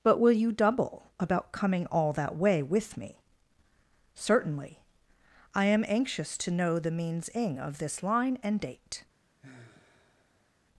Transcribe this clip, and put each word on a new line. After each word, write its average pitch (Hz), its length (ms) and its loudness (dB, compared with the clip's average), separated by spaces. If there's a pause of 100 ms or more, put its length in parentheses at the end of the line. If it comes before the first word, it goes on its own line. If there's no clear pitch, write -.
But - 160 6
will 233 120 8
you 226 200 2
double 220 680 0
about 180 320 0
coming 185 360 0
all 156 260 0
that 143 220 -4
way 170 280 2
with 175 340 -2
me?"" - 240 -14 (960)
Certainly! 147 640 0 (760)
I 196 120 2
am 214 220 4
anxious 214 500 -2
to - 140 -4
know 175 280 0
the 160 120 -2
means 165 420 -4
ing 196 260 -4
of 143 180 -8
this - 240 -8
line 240 400 0
and 208 180 -2
date. - 440 -10 (1800)